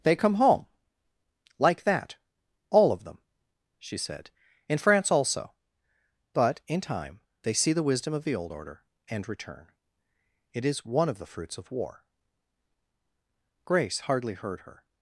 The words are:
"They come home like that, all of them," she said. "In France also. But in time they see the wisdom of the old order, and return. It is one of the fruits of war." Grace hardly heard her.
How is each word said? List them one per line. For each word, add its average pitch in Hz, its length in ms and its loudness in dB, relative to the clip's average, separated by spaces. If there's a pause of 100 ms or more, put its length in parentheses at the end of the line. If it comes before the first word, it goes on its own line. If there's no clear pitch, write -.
"They 160 120 6
come 208 200 2
home 247 320 4 (920)
like 165 240 2
that, - 340 -2 (520)
all 190 220 8
of 90 120 -4
them," 82 160 -14 (580)
she - 200 -10
said. 76 340 -10 (360)
"In 151 100 0
France 202 340 2
also. - 420 0 (800)
But 127 340 2
in 170 140 -2
time 85 400 -8 (220)
they 113 100 -2
see 160 200 2
the 165 100 0
wisdom 139 300 0
of 147 100 -6
the 143 120 -2
old 85 180 -6
order, 76 320 -14 (240)
and 107 200 -6
return. 85 400 -12 (840)
It 120 120 -4
is 143 200 -4
one 143 240 0
of 104 80 -8
the 87 80 -12
fruits - 320 -12
of - 140 -16
war." 117 340 -8 (1600)
Grace 160 360 0
hardly 123 320 -2
heard 92 280 -10
her. - 240 -20 (160)